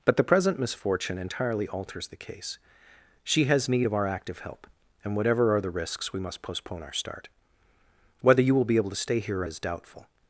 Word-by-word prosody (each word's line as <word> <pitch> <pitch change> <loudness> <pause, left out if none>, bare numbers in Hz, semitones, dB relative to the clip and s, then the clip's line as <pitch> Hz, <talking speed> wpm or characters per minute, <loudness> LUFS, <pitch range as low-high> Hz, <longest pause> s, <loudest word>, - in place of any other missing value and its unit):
But - - +4
the - - +6
present 190 0 +4
misfortune 95 -6 -2
entirely 105 +3 -3
alters 95 +1 -8
the - - -18
case. - - -10 0.7
She 155 - +4
has 140 -3 +3
need 125 -1 +3
of 110 - 0
our 100 -1 +1
active 95 -1 -6
help, - - -13 0.4
and 105 0 -4
whatever 115 0 +4
are 105 - +3
the 95 -2 -5
risks 85 -2 -5
we 95 - -4
must 90 -1 -8
postpone - - -8
our - - -14
start. - - -5 0.9
"Whether 130 0 +8
you 135 +1 +4
will 130 -2 +4
be 115 -1 +3
able 100 -3 +1
to 100 - -2
stay 120 - +1
here 100 -3 -4
or 90 - -4
is 80 0 -10
doubtful. - - -8
105 Hz, 210 wpm, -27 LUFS, 95-125 Hz, 0.9 s, Whether